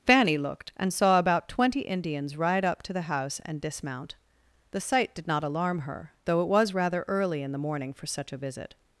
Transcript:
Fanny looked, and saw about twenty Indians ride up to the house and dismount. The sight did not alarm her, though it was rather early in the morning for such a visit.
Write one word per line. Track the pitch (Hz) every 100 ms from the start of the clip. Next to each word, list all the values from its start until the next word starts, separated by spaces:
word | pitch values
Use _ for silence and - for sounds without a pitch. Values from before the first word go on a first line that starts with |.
Fanny | - 262 208 151
looked, | 143 139 - -
and | 190
saw | - 196 185
about | 180 170 -
twenty | - 247 269
Indians | - 185 165 147 143
ride | 147 165 190
up | 185 160
to | -
the | 185
house | 160 147 135 -
and | - 156
dismount. | 156 - 147 127 151 - _ _ _ _ _
The | 190
sight | - 262 233
did | - 160
not | 151
alarm | 151 156 180 175
her, | 139 - 156 _
though | - 170
it | 175
was | 202 220
rather | 185 180 175 -
early | 196 190 151
in | 139
the | 139
morning | 147 151 135
for | 135 147
such | - 139
a | 135
visit. | 135 131 - - _ _